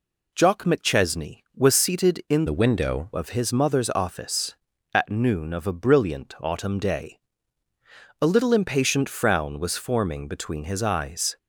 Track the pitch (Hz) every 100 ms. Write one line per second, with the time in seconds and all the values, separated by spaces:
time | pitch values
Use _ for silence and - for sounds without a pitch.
0 | _ _ _ - 170 208 180 156 - 117
1 | 90 82 76 - _ - 135 - - 180
2 | 185 170 _ 151 156 76 120 110 69 65
3 | - 78 82 120 113 120 147 135 113 -
4 | 90 - - - - - _ _ _ -
5 | - 107 123 92 78 85 82 87 117 143
6 | 95 69 - - 78 85 101 98 98 80
7 | - - _ _ _ _ _ _ _ -
8 | - _ 151 214 247 226 190 135 135 139
9 | 135 - 117 87 73 73 85 - - 120
10 | 98 71 71 - - 78 76 98 110 87
11 | 69 90 - -